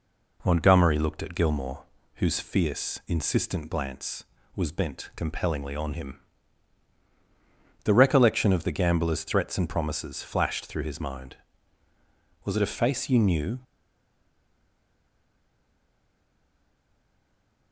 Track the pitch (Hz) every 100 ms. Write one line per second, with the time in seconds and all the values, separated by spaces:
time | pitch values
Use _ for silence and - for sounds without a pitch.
0 | _ _ _ _ - 85 95 95 87 76
1 | 78 - 82 85 80 73 65 67 - _
2 | _ - 87 - - 98 80 71 - -
3 | - 85 - - - 90 76 78 69 65
4 | - - - _ _ - 82 80 82 67
5 | - - 80 - 90 73 69 71 78 71
6 | 69 65 _ _ _ _ _ _ _ _
7 | _ _ _ _ _ _ _ _ - 104
8 | 135 135 120 - 104 90 87 78 87 85
9 | 82 78 - 101 87 - 87 85 78 78
10 | 76 - - 95 76 - - 80 76 69
11 | 76 67 65 - _ _ _ _ _ _
12 | _ _ _ _ - 98 101 - 120 143
13 | - 123 101 82 76 127 - _ _ _
14 | _ _ _ _ _ _ _ _ _ _
15 | _ _ _ _ _ _ _ _ _ _
16 | _ _ _ _ _ _ _ _ _ _
17 | _ _ _ _ _ _ _